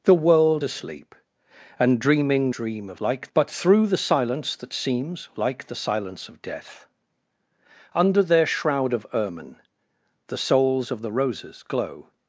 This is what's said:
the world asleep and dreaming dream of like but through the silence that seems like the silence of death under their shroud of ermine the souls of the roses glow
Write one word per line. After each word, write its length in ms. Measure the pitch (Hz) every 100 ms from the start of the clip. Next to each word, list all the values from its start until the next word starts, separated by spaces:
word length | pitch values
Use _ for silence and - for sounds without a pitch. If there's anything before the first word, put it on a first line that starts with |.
the 120 | -
world 480 | 175 160 160 160 156
asleep 540 | 143 - - 76 - - _ _ _ - - -
and 240 | 127 120
dreaming 500 | 127 151 139 139 131
dream 400 | 120 113 110 101
of 120 | 90
like 340 | 107 135 -
but 180 | - 143
through 360 | - 175 214 214
the 100 | 196
silence 580 | - 147 120 143 - -
that 180 | 131
seems 560 | - - 123 151 175 -
like 340 | - 117 131 -
the 80 | 120
silence 520 | - 107 98 92 -
of 140 | 78
death 440 | 90 76 - - _ _ _ _ _ _ _ _ _ - _
under 280 | 165 190 190
their 240 | 175 165 156
shroud 460 | - 156 139 131
of 140 | 120 -
ermine 480 | 117 104 82 71 - _ _ _ _ _ _ -
the 80 | 127
souls 560 | - 135 135 131 123
of 80 | 113
the 100 | 110
roses 540 | 113 135 107 80 -
glow 460 | - 131 92 73 - _